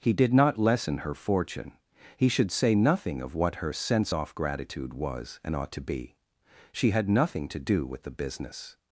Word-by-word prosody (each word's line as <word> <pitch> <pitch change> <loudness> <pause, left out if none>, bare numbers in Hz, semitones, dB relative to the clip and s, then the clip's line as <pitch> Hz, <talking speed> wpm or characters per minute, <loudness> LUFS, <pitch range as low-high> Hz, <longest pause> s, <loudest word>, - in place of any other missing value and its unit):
He 115 - +3
did 125 +1 +4
not 140 0 +7
lessen 110 - +2
her 75 - -5
fortune: 95 +1 -3 0.4
he 130 - +5
should 120 -7 +2
say 115 +3 +3
nothing 110 - +2
of 65 +2 -9
what 85 +1 0
her - - -4
sense - - 0
off - - -3
gratitude 70 -3 -5
was 65 -5 -7
and 80 - -4
ought 70 -1 -5
to - - -7
be 60 -2 -7 0.6
she - - +2
had 110 -2 +1
nothing 100 - +2
to - - -7
do 65 0 0
with 65 0 -10
the - - -9
business. 70 -2 -8
85 Hz, 195 wpm, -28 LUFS, 70-115 Hz, 0.6 s, not